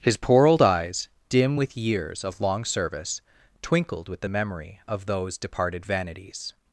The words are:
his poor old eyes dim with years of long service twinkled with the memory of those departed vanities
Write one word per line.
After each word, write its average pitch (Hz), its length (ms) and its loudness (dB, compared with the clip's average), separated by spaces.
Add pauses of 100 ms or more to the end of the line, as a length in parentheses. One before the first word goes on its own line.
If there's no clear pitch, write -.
his - 160 2
poor 131 300 6
old 160 160 6
eyes 90 460 0 (200)
dim 131 300 4
with 139 200 -2
years 101 480 -2
of 95 160 -8
long 98 240 0
service 80 560 -4 (420)
twinkled 165 460 -2
with 92 120 -8
the 101 80 -6
memory 98 600 -6
of 98 200 -6
those 95 320 -4
departed 90 480 -4
vanities 92 720 -6 (180)